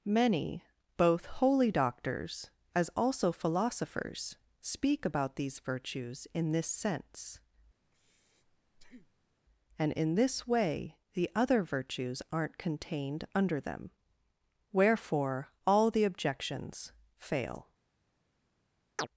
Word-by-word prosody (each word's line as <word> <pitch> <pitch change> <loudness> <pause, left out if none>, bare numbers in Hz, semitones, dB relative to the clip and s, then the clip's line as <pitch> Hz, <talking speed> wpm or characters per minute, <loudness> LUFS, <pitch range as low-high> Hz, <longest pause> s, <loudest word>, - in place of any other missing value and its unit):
Many, 210 -5 +2 0.3
both 170 -1 +5
holy 260 -3 +4
doctors, 125 -8 -2 0.2
as 175 -1 +3
also 235 -8 +2
philosophers, 180 +8 -2 0.2
speak 290 -2 0
about 140 -6 -1
these 140 -2 -4
virtues 130 0 -6
in 165 -1 0
this 165 0 +1
sense: - - -3 2.4
and 155 -2 +1
in 160 +3 +1
this 255 +6 +3
way 215 -8 0 0.2
the 175 -3 0
other 240 +1 +4
virtues 130 -4 -4
aren't 160 -1 -2
contained 150 -3 -4
under 185 -7 +2
them. - - -9 0.8
Wherefore 155 -10 +3 0.2
all 210 +4 +7
the 220 -1 +4
objections 165 -8 -3 0.2
fail. - - -5
170 Hz, 95 wpm, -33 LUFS, 145-215 Hz, 2.4 s, all